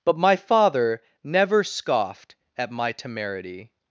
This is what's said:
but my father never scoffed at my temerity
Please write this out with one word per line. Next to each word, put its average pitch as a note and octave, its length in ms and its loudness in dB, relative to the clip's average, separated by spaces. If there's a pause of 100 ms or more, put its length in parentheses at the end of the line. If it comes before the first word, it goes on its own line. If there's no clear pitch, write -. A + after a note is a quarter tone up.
but E3 120 2
my F#3+ 180 4
father D3 640 2 (220)
never F#3+ 400 2
scoffed - 720 -4 (220)
at B2 140 -4
my A#2+ 200 -4
temerity G2+ 800 -10 (180)